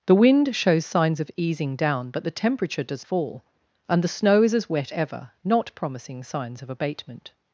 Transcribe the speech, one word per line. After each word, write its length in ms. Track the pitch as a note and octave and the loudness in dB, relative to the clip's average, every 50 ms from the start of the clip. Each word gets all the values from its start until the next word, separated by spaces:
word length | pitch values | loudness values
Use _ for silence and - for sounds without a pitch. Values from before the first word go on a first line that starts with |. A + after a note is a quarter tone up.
| _ | _
The 100 | - F#3 | 6 6
wind 400 | G3 A3+ B3+ C4+ C#4+ C#4+ C#4 A3+ | 8 8 6 6 6 4 2 -2
shows 300 | - - F#3+ E3 D#3+ D#3 | 0 2 2 2 2 0
signs 340 | - - E3+ D#3+ D#3+ D#3+ C#3+ | 0 0 2 2 2 0 -2
of 120 | D3+ - - | -4 -6 -4
easing 380 | - E3+ E3+ D#3+ - D#3 C3+ C3+ | -4 -2 -2 -2 -2 -4 -6 -2
down, 340 | B2+ D#3+ D3 C#3+ B2+ B2 B2+ | -2 -2 -2 -2 -2 -6 -6
but 140 | B2 - - | -8 -6 -6
the 80 | E3 | -6
temperature 520 | - - - A3+ C4+ B3+ F#3+ D3+ - - C3+ | -6 -2 -2 -2 0 -2 -4 -4 -4 -8 -6
does 220 | - C#3+ C3 | -8 -10 -12
fall 420 | - _ F#3+ F3+ D#3 B2 - C3 _ _ _ _ _ _ _ _ _ - | -8 _ -4 -4 -4 -4 -8 -14 _ _ _ _ _ _ _ _ _ 0
and 140 | F3 F3 E3+ | 2 2 2
the 40 | |
snow 360 | F3 - - G#3+ G3+ G3+ G#3+ A3+ | 0 -4 0 4 4 6 6 4
is 100 | A3+ A3 | 4 2
as 160 | A#3 G3 - | 0 -2 -2
wet 240 | E3 D3 C3 - | -2 -4 -2 -4
ever, 400 | - E3+ D#3+ C3+ B2 B2 C3 - _ _ _ | -4 -4 -4 -4 -6 -12 -14 -16 _ _ _
not 300 | F3+ A3+ A#3 A3 - _ | 0 0 0 0 -4 _
promising 480 | - - D3 C3 B2 - - C3 B2+ | -8 -8 -8 -8 -10 -12 -14 -14 -14
signs 400 | A#2+ - - D3 B2+ A#2 B2 B2 | -12 -8 -8 -6 -6 -8 -10 -14
of 80 | C3+ B2 | -12 -12
abatement. 640 | C3 _ D#3 D3 D3+ - - - A#2+ - _ - _ _ _ _ | -6 _ -4 -6 -6 -8 -12 -16 -18 -18 _ -20 _ _ _ _